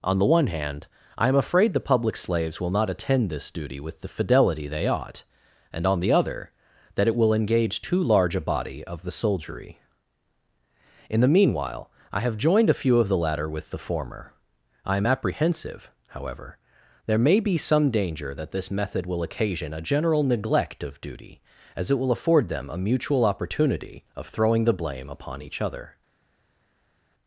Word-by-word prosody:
On 95 +1 +1
the 95 - +3
one 165 -1 +5
hand, 75 -5 -5 0.3
I 115 - +3
am 130 - +3
afraid 180 +9 +4
the - - +2
public 120 -5 +1
slaves 80 -3 -2
will 90 0 -3
not 105 +1 +1
attend 120 +3 0
this 75 -3 -5
duty 70 -3 -8
with 80 +2 -10
the - - -8
fidelity 95 - +2
they 75 +1 -2
ought; - - -3 0.5
and 85 +2 -5
on 95 -1 +3
the 90 - +1
other, - - +1 0.4
that 100 - +2
it 115 - +3
will 110 -2 +4
engage 110 +1 +1
too 185 +1 0
large 90 - +3
a - - 0
body 65 +4 -4
of 85 -1 -10
the 90 0 -6
soldiery. 100 -7 -3 1.3
In 110 - +1
the 125 - +6
meanwhile 190 +6 +2 0.2
I - - -1
have 115 -3 -2
joined 190 - +4
a - - +2
few 125 -3 +4
of 115 -4 +3
the 95 -2 +2
latter 80 -2 -2
with 80 0 -8
the - - -7
former. - - -7 0.5
I 95 - 0
am 100 - 0
apprehensive, 155 +6 -1 0.2
however, 70 -2 -11 0.5
there 110 0 +2
may 160 - +5
be 200 -5 0
some 150 -3 +3
danger 80 -10 -3
that 80 +1 -9
this 95 0 -4
method 100 -2 -3
will 90 -1 -4
occasion 85 -4 -3
a 80 0 -7
general 150 - +2
neglect 120 -6 0
of 70 0 -10
duty, - - -13 0.3
as 90 - -3
it 140 - +3
will 130 0 +1
afford 160 +4 +3
them 70 - -6
a 85 - -7
mutual 125 +6 +1
opportunity 100 -2 -1
of - - -11
throwing 115 +1 +2
the 115 - +4
blame 70 -5 -7
upon 70 0 -11
each 75 - -7
other. - - -6
100 Hz, 185 wpm, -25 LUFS, 80-130 Hz, 1.3 s, the